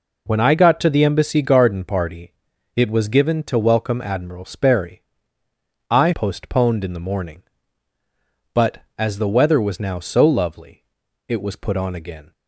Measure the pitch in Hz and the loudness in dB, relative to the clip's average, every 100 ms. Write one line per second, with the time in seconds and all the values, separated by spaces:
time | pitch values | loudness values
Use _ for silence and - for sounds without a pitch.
0 | _ _ - 110 120 160 175 160 165 143 | _ _ -4 0 2 4 4 4 0 4
1 | 147 151 151 156 135 131 123 95 90 95 | 2 2 0 -2 2 4 4 0 -4 -4
2 | 85 87 85 _ _ _ _ - 117 113 | -4 -8 -18 _ _ _ _ -2 0 0
3 | 104 135 143 160 151 120 110 113 - 123 | 2 2 2 -2 -2 0 2 2 0 -6
4 | 101 95 90 90 92 - 135 117 90 - | -4 -8 -8 -14 -14 -2 2 2 -2 -14
5 | _ _ _ _ _ _ _ _ _ 120 | _ _ _ _ _ _ _ _ _ 2
6 | 165 175 101 - - 131 120 113 95 87 | 2 0 -4 -6 -4 0 0 0 -4 -8
7 | 90 98 85 80 _ _ _ _ _ _ | -6 -6 -6 -14 _ _ _ _ _ _
8 | _ _ _ _ _ 120 117 - _ - | _ _ _ _ _ -2 -2 -4 _ -6
9 | 110 101 104 110 151 147 104 90 98 90 | -6 -2 0 2 2 2 0 -4 -6 -6
10 | - - 156 120 87 85 76 - _ _ | -2 2 4 2 -2 -6 -20 -20 _ _
11 | _ _ _ 113 101 - - 98 95 90 | _ _ _ -6 -6 -8 -4 -4 -4 -8
12 | 82 80 78 _ | -12 -16 -20 _